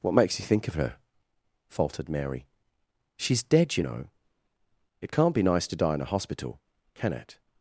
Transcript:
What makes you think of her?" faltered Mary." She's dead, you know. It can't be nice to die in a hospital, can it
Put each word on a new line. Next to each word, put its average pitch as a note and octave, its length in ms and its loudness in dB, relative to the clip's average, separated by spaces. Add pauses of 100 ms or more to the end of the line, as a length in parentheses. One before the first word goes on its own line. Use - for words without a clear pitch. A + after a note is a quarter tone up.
What F#2 140 0
makes A2 240 4
you G2 60 -10
think G#2+ 220 2
of - 60 -6
her?" C#2 220 -2 (720)
faltered D2 400 -4
Mary." C#2 380 -6 (680)
She's - 260 -2
dead, D#3 340 4
you E2+ 60 0
know. B1+ 260 -6 (960)
It - 120 -12
can't E3 220 4
be A#2 100 2
nice F2 260 4
to F2+ 80 -8
die D#2 180 2
in C#2+ 80 -4
a - 100 -6
hospital, - 480 -6 (340)
can F#2 200 -4
it - 240 -14 (220)